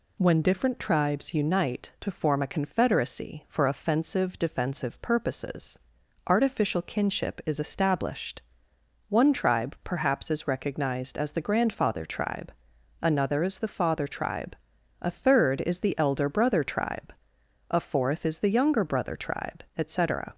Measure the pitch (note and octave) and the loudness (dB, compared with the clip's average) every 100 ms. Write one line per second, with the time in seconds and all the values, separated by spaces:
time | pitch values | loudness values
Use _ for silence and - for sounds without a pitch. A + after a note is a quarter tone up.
0 | _ - F3+ D#3+ D#3 F#3+ B3+ B3 - D#3+ | _ 2 4 6 4 2 0 -2 0 2
1 | D3 D3 - D#3 D3 F#3+ C#3+ B2 - _ | 2 -2 -2 0 2 2 0 -4 -12 _
2 | - - D#3 C#3+ C#3+ E3+ D3 - B3 F3 | -8 -2 0 2 0 -2 -2 2 4 4
3 | B2 - - D#3 _ - C3+ C#3+ - D#3 | 2 -4 -10 -12 _ 0 0 2 0 0
4 | E3 F#3 F#3 - E3 - B2+ C#3 A#2+ - | 0 -2 -2 0 -2 0 -2 -2 -6 -6
5 | - A#3 C#3 - - - - - _ _ | -2 0 0 -4 -8 -10 -12 -18 _ _
6 | _ _ - F#3+ C4+ - G#3 F3 - - | _ _ 0 2 2 2 0 0 -2 -2
7 | G3+ - - - - D3 D3+ - G3 F#3 | 0 0 -4 -4 -4 -2 -4 0 2 2
8 | D#2+ - - - _ _ _ _ _ _ | -2 -6 -12 -14 _ _ _ _ _ _
9 | _ G#3 C#4+ C4+ B2+ A#2 B2 - - E3+ | _ 4 4 4 2 2 0 -8 -6 -2
10 | C#3+ C#3 - D#3 - - C#3+ C#3 C3+ B2+ | 0 -2 -2 -2 -2 -2 -4 -4 -4 -4
11 | B2+ - D3 - D3+ G#3+ A#3 - C3 F2+ | -6 -4 -4 -2 0 2 2 2 0 0
12 | D#2+ - - - - - _ _ _ _ | -6 -4 -4 -4 -10 -18 _ _ _ _
13 | E3 D3 C#3 D3 F3+ - A3 - E3+ D#3+ | 0 2 2 0 0 -2 -8 -2 0 0
14 | C#3+ - - G2 - - _ _ _ _ | -4 -4 -4 -4 -8 -14 _ _ _ _
15 | F3 - C4 C4+ C#3+ C3+ - F3 G#3 - | -6 0 4 6 4 2 -2 0 -2 2
16 | D3 C#3 C#3+ G#3 B3 F#3+ C#3+ - - - | 0 2 0 2 2 2 0 -2 -4 -6
17 | - - _ _ _ _ _ E3+ - C#3+ | -12 -20 _ _ _ _ _ -2 0 0
18 | B2+ D#3 D#3+ D#3+ G3+ A3 D4 C4+ E3+ C3 | 0 0 -2 0 0 2 2 2 0 -2
19 | - - - G1+ - - - - D#3 - | -2 -6 -6 -6 -8 -12 -10 -6 -4 0
20 | E3 - - | 0 -2 -6